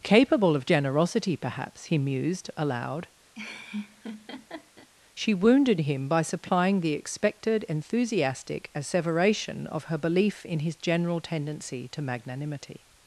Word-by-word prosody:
"Capable 210 - +6
of 135 -3 -3
generosity, 165 - +2
perhaps," 130 -1 -8
he 165 - +1
mused, 140 +5 -2
aloud. 150 +3 -3 2.1
She 220 - +1
wounded 230 0 +6
him 140 -3 -2
by 165 +2 +3
supplying 185 +3 +1
the 160 -3 0
expected 215 +7 -1
enthusiastic 165 - -2
asseveration 170 - 0
of 155 -3 -7
her 160 +1 -3
belief 185 +6 +1
in 165 -2 -3
his 165 +1 -3
general 170 +1 0
tendency 150 -6 -7
to 155 - -9
magnanimity. 130 +2 -8
165 Hz, 115 wpm, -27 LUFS, 145-190 Hz, 2.1 s, Capable